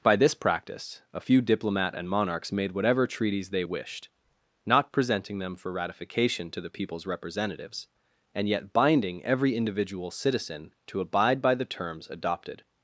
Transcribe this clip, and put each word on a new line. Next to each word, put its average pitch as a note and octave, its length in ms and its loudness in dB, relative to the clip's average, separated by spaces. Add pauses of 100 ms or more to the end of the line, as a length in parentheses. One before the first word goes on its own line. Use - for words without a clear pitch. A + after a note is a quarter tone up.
By G#2+ 120 8
this C3 180 6
practice - 680 -4 (120)
a F2 60 -8
few B2+ 220 6
diplomat G#2 540 0
and F2 140 -6
monarchs F#2 420 -2
made G2 200 -2
whatever A#2 340 2
treaties G2+ 440 -2
they F#2+ 140 -2
wished, E2+ 460 -8 (580)
not C3 280 2
presenting G#2 460 0
them F#2 180 -6
for F#2 160 -8
ratification F2+ 760 -2
to F2+ 100 -8
the E2 80 -10
people's E2+ 360 -8
representatives, F#2 840 -6 (460)
and G#2 140 -2
yet G#2 240 -2
binding A2+ 540 4
every C3 300 2
individual G2 540 -2
citizen F2 600 -4 (140)
to F#2+ 160 -4
abide A2 400 2
by B2+ 120 2
the B2+ 120 -2
terms E2 440 -10
adopted. E2 540 -6 (200)